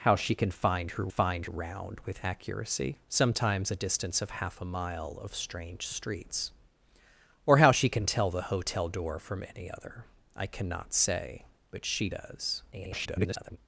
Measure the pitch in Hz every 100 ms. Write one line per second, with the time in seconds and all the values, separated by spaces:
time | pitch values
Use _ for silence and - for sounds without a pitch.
0 | 120 101 - 110 104 - 101 90 85 -
1 | 101 - 90 87 82 85 85 95 92 101
2 | - - 92 92 - 101 113 - 135 143
3 | _ - 127 113 110 98 95 98 95 -
4 | 92 - 101 - 90 - 90 90 87 85
5 | 78 - - - - 87 85 87 - -
6 | - 92 - - - - - _ _ -
7 | - - _ _ - 143 151 127 127 117
8 | 95 - 98 87 - 95 - - 85 92
9 | 82 78 - 92 - - 90 - - -
10 | - - _ 98 98 - 92 85 - -
11 | - 87 62 - - _ _ 95 - -
12 | 98 - - - - - - 95 92 90
13 | - 87 92 - - 92